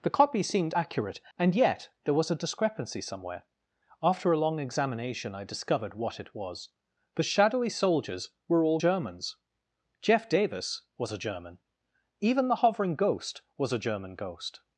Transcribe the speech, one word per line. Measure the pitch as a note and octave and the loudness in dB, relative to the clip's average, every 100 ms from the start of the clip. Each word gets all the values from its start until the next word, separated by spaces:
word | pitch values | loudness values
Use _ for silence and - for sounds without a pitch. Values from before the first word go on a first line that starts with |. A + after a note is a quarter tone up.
The | - | 0
copy | - C#4+ A#3 | 4 4 4
seemed | F3 G3+ D#3+ | 0 0 2
accurate, | E3+ E3 - G2+ - - - | 0 0 -2 -4 -6 -16 2
and | F3+ | 2
yet | F3+ A3 G2 - _ | 6 4 2 -8 _
there | - | 0
was | D3 D#3+ | 2 2
a | D#3+ | -2
discrepancy | E3 - A3 G#3+ A#2+ G2+ | -4 -2 -2 -2 -8 -8
somewhere. | - G2 F2+ F2 _ _ _ _ _ _ | -8 -10 -8 -10 _ _ _ _ _ _
After | E3+ F#3 F#3 | 0 2 2
a | D#3+ | 4
long | D#3 D#3 | 2 0
examination | C3+ D3+ C#3 A2+ B2+ B2 A2 | -4 -2 -2 -2 -6 -6 -8
I | G2 | -8
discovered | G2+ G#2+ - D3+ G#2 | -10 -10 -2 -2 -2
what | G#2 A2+ - | -6 -6 -6
it | G2+ | -12
was | A#2 F#2+ E2+ - _ _ _ _ | -8 -8 -8 -16 _ _ _ _
the | - | -4
shadowy | D#3+ - G#3+ B3 A#3+ | 0 4 4 2 -2
soldiers | - F#3+ D#3+ A2 F#2 - _ - | 0 2 2 0 -8 -10 _ 0
were | E3+ | 2
all | D#3+ | 4
Germans! | D#3+ E3+ F#3+ A2+ F2+ - - _ _ _ _ _ _ | 4 2 2 -4 -8 -12 -12 _ _ _ _ _ _
Jeff | - A3 - | 4 4 4
Davis | E3 G#3 F#2+ - - _ - | 0 0 -4 -8 -10 _ -8
was | A#2+ | -6
a | G#2 | -4
German! | A2+ F2+ F2 F2+ _ _ _ _ _ _ | -6 -6 -10 -18 _ _ _ _ _ _
even | G#3 B3+ B3+ | 0 2 0
the | A#3+ | 4
hovering | A#3 G#3 F#3+ D3+ | 2 2 -2 2
ghost | G3 G2+ - - _ - | 2 2 -6 -14 _ -6
was | C3 | -2
a | A#2+ | 0
German | A2+ G#2 F#2+ F#2+ | -2 -4 -6 -8
ghost! | G2 E2+ - - _ | -10 -8 -12 -12 _